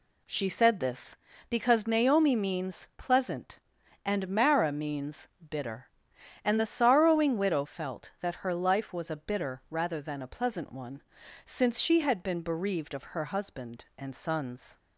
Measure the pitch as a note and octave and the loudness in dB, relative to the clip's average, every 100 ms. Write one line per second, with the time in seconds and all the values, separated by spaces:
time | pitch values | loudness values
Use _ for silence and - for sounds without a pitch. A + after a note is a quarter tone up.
0 | _ _ _ - F#3+ - A#3 G3 C3 B2 | _ _ _ -2 -2 4 4 4 -4 -4
1 | - - _ - - A#3 B3 A3+ G3+ A3+ | -14 -18 _ -20 -4 -2 4 2 4 2
2 | B3 D4+ D4+ A#3+ G3 F3+ F#3 - - - | 4 6 4 4 2 0 -4 -8 -18 -18
3 | - C4 B3+ C#3 - - _ _ _ _ | 2 2 2 -6 -8 -20 _ _ _ _
4 | - G3+ F#3 G3+ C#4 C#4+ D#3 D3 D3+ D3 | -2 -2 0 2 4 4 2 0 -4 -4
5 | C#3+ D3+ - _ D#3+ D3+ B2+ A#2 - _ | -6 -10 -20 _ -8 -6 -6 -8 -14 _
6 | _ _ - - G#3 A3 A3 - A#3+ C#4 | _ _ -20 -8 -2 0 0 2 4 6
7 | E4 D#4 D4+ A3 G3 D#3 C#3+ - D3 A#2+ | 6 6 4 2 2 0 -2 -6 -6 -6
8 | - _ F3 E3+ F#3+ F3 F#3 G3+ A3+ F3 | -14 _ -6 -2 -4 0 2 2 0 -8
9 | D#3+ D3+ - G#3 D3 B2+ _ D#3+ E3+ D#3+ | -6 -8 -4 -4 -2 -6 _ -4 -2 -4
10 | D3 C#3+ B2+ - B3 F#3+ - C3+ B2 C#3 | -6 -8 -8 -4 -2 -2 -8 -8 -10 -12
11 | _ _ - - - - B3 A#3 - E4 | _ _ -20 -20 -14 0 0 2 2 2
12 | D4 G3+ F#3+ F3 E3 E3 G3 F3+ D3+ C#3 | 2 -2 -2 -4 -2 -2 0 -2 -4 -10
13 | - F3 C#3+ G3 G3+ - A#2+ A#2+ - - | -6 -6 -4 -4 -6 -10 -10 -12 -18 -10
14 | C3+ - - D#3+ C3 B2 - - _ | -10 -8 -4 -2 -4 -8 -14 -20 _